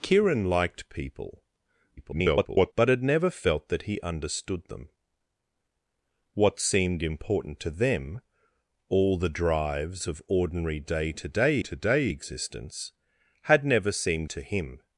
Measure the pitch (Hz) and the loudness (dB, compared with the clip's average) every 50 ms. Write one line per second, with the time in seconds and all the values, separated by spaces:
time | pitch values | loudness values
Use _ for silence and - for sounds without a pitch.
0 | - - 185 202 214 196 151 113 98 92 90 87 90 87 _ - - _ - - | 2 4 4 4 6 4 2 2 2 2 2 2 2 0 _ -10 -18 _ -8 -8
1 | 69 67 _ - - 50 - _ _ _ _ _ _ _ _ _ _ _ _ - | -8 -8 _ -10 -12 -12 -12 _ _ _ _ _ _ _ _ _ _ _ _ -20
2 | - - 71 78 92 87 73 - 101 - 90 92 92 - _ - 117 123 127 123 | -14 -6 -2 2 4 4 4 4 2 4 4 4 4 4 _ 2 4 4 4 2
3 | 127 135 147 160 175 180 - - - 90 76 - _ - 87 80 - 104 104 - | 2 2 2 2 2 0 -4 0 0 0 0 0 _ -4 -6 -4 -2 -4 -6 -4
4 | - 85 85 80 78 78 - - - - 98 85 - _ - - 60 - _ _ | -4 -6 -6 -6 -6 -6 -8 -8 -6 -6 -8 -8 -6 _ -14 -14 -14 -18 _ _
5 | _ _ _ _ _ _ _ _ _ _ _ _ _ _ _ _ _ _ _ _ | _ _ _ _ _ _ _ _ _ _ _ _ _ _ _ _ _ _ _ _
6 | _ _ _ _ _ _ _ 104 104 98 - - - - - 98 92 90 90 80 | _ _ _ _ _ _ _ 4 4 4 4 2 -4 0 2 2 2 2 0 0
7 | 82 80 78 - - - 104 90 - 73 71 - - 85 76 85 117 135 120 73 | -2 -4 -4 -6 -2 -2 -2 -2 -2 -6 -12 -6 -6 -8 -2 0 0 0 0 -2
8 | 67 67 - 117 _ _ _ _ _ _ _ _ _ _ _ _ _ _ 95 95 | -4 -8 -12 -12 _ _ _ _ _ _ _ _ _ _ _ _ _ _ 2 2
9 | 95 98 95 87 90 85 76 - 85 85 80 78 76 76 71 71 76 85 92 87 | 4 4 2 0 0 -2 -2 0 0 2 2 2 0 -2 -2 -4 -4 -6 -8 -8
10 | - 90 80 - - - 98 92 90 82 82 87 82 82 78 76 71 - 85 80 | -8 -8 -8 -10 -4 0 2 2 2 0 -2 -4 -2 -2 -4 -6 -4 -4 -2 -2
11 | 78 80 78 - - 85 - 104 120 151 156 120 90 - 87 71 - 101 127 151 | -2 -2 -4 -6 -10 -6 -2 0 2 2 2 0 -2 -4 -8 -4 -2 0 0 2
12 | 143 107 73 69 - - 67 - - - - 57 60 78 - - - - _ _ | 0 -2 -4 -6 -10 -14 -10 -10 -10 -10 -10 -12 -12 -12 -12 -12 -14 -14 _ _
13 | _ _ _ _ _ _ _ _ _ - 151 151 139 143 127 110 92 104 98 - | _ _ _ _ _ _ _ _ _ 4 4 4 6 2 2 2 2 0 -2 -2
14 | - 95 85 80 80 78 - 85 76 - 107 98 80 65 64 - _ _ _ | -2 -2 -2 -2 -4 -6 -8 -12 -8 -4 -4 -4 -4 -4 -10 -16 _ _ _